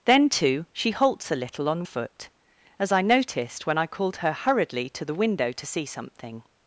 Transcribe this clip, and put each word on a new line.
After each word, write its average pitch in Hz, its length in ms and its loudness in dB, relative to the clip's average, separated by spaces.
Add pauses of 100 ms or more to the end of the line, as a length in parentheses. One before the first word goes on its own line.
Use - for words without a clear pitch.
Then 277 240 6
too, 143 440 2
she - 180 0
halts - 380 2
a 160 60 2
little 131 340 -4
on 170 160 -2
foot, - 460 -8 (500)
as 196 120 0
I 190 100 4
noticed 208 680 0
when 156 100 0
I 165 80 2
called 185 320 -4
her 156 140 0
hurriedly 151 580 0
to - 160 -8
the 151 80 -4
window 170 380 0
to - 140 -12
see 156 200 -4
something. 113 560 -12 (240)